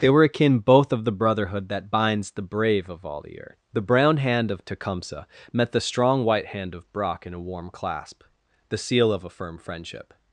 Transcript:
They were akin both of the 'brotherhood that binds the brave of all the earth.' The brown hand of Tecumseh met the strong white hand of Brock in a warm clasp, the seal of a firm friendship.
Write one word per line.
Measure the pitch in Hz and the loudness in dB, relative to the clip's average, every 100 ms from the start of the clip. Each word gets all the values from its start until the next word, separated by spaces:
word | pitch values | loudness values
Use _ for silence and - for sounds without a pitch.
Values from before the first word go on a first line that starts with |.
They | 131 | 6
were | 147 | 6
akin | 156 - 147 127 | 4 4 4 4
both | 104 131 143 | 8 6 6
of | 123 | -2
the | 110 | -2
'brotherhood | 95 110 107 95 101 95 | 0 0 0 -2 -6 -6
that | 98 98 | -10 -2
binds | 110 110 107 98 | 0 2 0 -4
the | - | -10
brave | 92 104 110 101 87 | -8 -2 0 0 -2
of | 82 | -12
all | 78 73 | -10 -10
the | - - | -12 -18
earth.' | - _ _ | -20 _ _
The | 120 | -6
brown | 98 123 147 | 2 4 4
hand | 156 135 120 113 | 2 0 0 -2
of | 95 | -6
Tecumseh | - 98 - 90 - - - - - | -8 -8 -6 -6 -8 -14 -14 -20 -6
met | 117 120 | -2 0
the | 117 | -2
strong | - - 123 135 | -2 0 2 2
white | 113 107 - | 2 0 -2
hand | 104 92 | -10 -10
of | 87 _ | -12 _
Brock | 104 95 85 87 | -6 -4 -6 -10
in | |
a | 87 | -12
warm | 90 90 87 | -10 -10 -12
clasp, | - 92 78 - - _ _ _ _ _ | -8 -8 -8 -12 -20 _ _ _ _ _
the | 110 | -8
seal | - 123 113 | 0 2 4
of | 95 | 2
a | 90 | -6
firm | _ 87 82 | _ -14 -12
friendship. | - 85 85 - - _ _ | -12 -12 -12 -16 -20 _ _